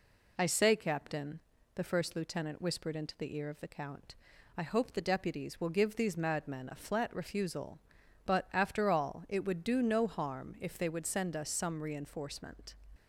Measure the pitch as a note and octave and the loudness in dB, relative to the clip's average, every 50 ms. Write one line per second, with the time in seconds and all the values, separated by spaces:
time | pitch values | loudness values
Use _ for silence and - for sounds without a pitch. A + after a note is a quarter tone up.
0 | _ _ - - _ _ - - F3+ E3+ - - G#3 G#3+ A3 G#3+ - E3+ D3+ D3 | _ _ -20 -20 _ _ 0 2 2 4 6 8 8 8 8 6 4 0 0 0
1 | - - - D3+ C#3+ D3 D#3+ E3 _ _ _ _ _ _ _ - F3 - - F3 | -2 -4 -6 -4 -4 -6 -8 -10 _ _ _ _ _ _ _ -6 -2 2 2 2
2 | E3 - - E3 D#3+ - - F3 D#3+ D3+ D3+ - F3 F3 E3 - - D#3+ D#3 D#3 | 2 0 -2 -4 -6 -2 -2 -2 -2 -2 -4 -2 -2 -2 -2 -2 -4 -4 -4 -4
3 | D3+ D3+ - - D#3 C#3 - D3 D3 D3 D3 - - D#3+ - - D3 C#3+ C#3 - | -6 -6 -6 -8 -8 -6 -4 -4 -4 -6 -8 -8 -12 -12 -8 -8 -8 -8 -8 -12
4 | - - - - - - - - - - - - E3+ - - A3+ B3+ - - G3 | -14 -18 -20 -20 -20 -20 -20 -20 -20 -12 -6 -6 -6 2 2 2 2 2 -4 -2
5 | E3+ - F#3 F#3 - F3 D3+ C#3+ C3+ C#3+ - - - - D#3+ G3 G#3+ G#3+ G#3+ - | 2 2 2 2 2 -2 -4 -2 -8 -8 -4 -2 -2 0 4 4 4 4 4 0
6 | A3+ G#3+ D#3+ E3 D#3+ D#3+ D#3 D3+ - - C3+ C3 B2+ C3+ - - - - G3+ A3 | 0 0 2 0 0 2 0 0 -2 -4 -8 -6 -8 -10 -12 -12 -4 0 0 0
7 | A#3 - - F#3 E3 - - G3+ G3 E3 - D3 C3 C3+ - - _ - - - | 0 0 -2 -6 -8 -2 -2 0 0 0 -2 -6 -6 -8 -10 -16 _ -20 -20 -20
8 | - - - - _ - F#3+ F#3 - - - F#3 G3+ - - A3 G#3+ G3+ F3 D#3 | -20 -20 -20 -8 _ 2 2 2 2 0 0 0 0 2 2 2 4 6 6 4
9 | C#3+ C#3 - D#3+ E3+ - G3+ G3 - G3 F#3 E3 E3+ A3+ B3 C4 B3 A3+ A3 A3+ | 4 0 -4 -10 -8 -2 -2 -2 0 0 -2 0 0 2 2 4 4 4 4 4
10 | A#3 F#3+ - - D3+ C#3 C3 C3 C3 - - - - E3+ - - F3+ E3 D#3+ E3+ | 4 2 2 -2 -2 -2 -2 -6 -8 -10 -10 -6 -6 -8 -2 -2 -2 0 0 -2
11 | D#3+ - - G3 F#3 F3+ D3+ D#3 D3+ - - - F#3+ E3+ E3 D#3 D3+ D#3 D3 C#3+ | -4 -2 0 0 0 0 -2 -2 -4 -2 -2 -2 -2 -2 -2 -2 -2 -4 -4 -4
12 | C#3+ - - E3 C#3+ C#3+ - - - - - - - - - - - - - - | -6 -6 -6 -6 -6 -6 -6 -10 -10 -12 -14 -14 -16 -18 -18 -18 -20 -20 -20 -20
13 | - | -20